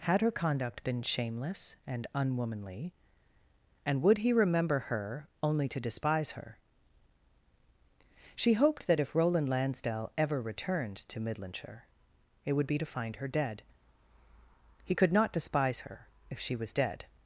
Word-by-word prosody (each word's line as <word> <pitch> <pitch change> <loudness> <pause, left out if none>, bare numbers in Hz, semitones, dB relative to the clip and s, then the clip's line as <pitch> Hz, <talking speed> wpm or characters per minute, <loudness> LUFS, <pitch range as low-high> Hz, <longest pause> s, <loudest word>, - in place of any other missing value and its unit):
Had 180 +4 +3
her 230 +1 +4
conduct 145 - -2
been 125 -2 -3
shameless 120 +8 -1
and 120 -4 -6
unwomanly, 120 - -3 0.9
and 140 -2 +1
would 210 +5 +6
he 240 +3 +3
remember 170 -9 +3
her 120 +5 -5 0.2
only 150 -2 +1
to 135 - -4
despise 150 +6 +2
her? - - -13 1.8
She 235 - +5
hoped 295 +6 +3
that 170 -3 +5
if 145 -2 -1
Roland 165 -2 +3
Lansdell 130 -4 -1
ever 150 -3 +1
returned 115 - -4
to - - -7
Midlandshire 110 -5 -8 0.6
it 145 - 0
would 145 0 +1
be 150 - +1
to 160 - -3
find 115 -7 -6
her 135 - -6
dead. 130 -7 -2 1.2
He 185 - -1
could 185 -2 +4
not 215 +2 +5
despise 140 -6 +3
her - - -15 0.2
if - - -9
she 125 - -1
was 115 -2 -1
dead. - - -1
140 Hz, 145 wpm, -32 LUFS, 120-165 Hz, 1.8 s, would